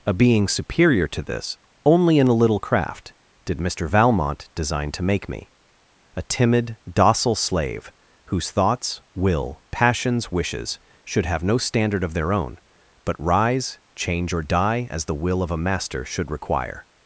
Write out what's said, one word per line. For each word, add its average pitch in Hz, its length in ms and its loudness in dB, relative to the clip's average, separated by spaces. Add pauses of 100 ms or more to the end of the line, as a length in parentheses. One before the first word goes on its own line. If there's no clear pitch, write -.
A 101 120 -2
being 107 320 4
superior 127 640 2
to - 120 -6
this - 380 -8 (260)
only 165 320 6
in 135 100 6
a 123 60 6
little 113 260 4
craft, - 540 -4 (320)
did 85 160 -4
Mister 87 260 -4
Valmont 90 680 2
design 76 380 -4
to - 100 -6
make 95 240 0
me: 57 240 -12 (640)
a - 80 -8
timid, 120 540 0 (120)
docile 104 460 4
slave, 69 560 -4 (360)
whose 90 220 -2
thoughts, - 520 0 (120)
will, 80 580 -2
passions, 120 600 0
wishes, 82 480 -4 (240)
should 98 220 -2
have 82 180 -2
no 104 140 2
standard 107 460 0
of 85 100 -4
their 82 180 0
own, 78 280 -2 (460)
but - 140 -2
rise, 107 600 0 (160)
change 87 400 -4
or 82 80 -2
die 101 480 0
as 80 160 -6
the 80 80 -4
will 90 260 -2
of 85 100 -4
a 85 60 -2
master 85 480 -4
should 76 260 -6
require! 64 560 -6 (180)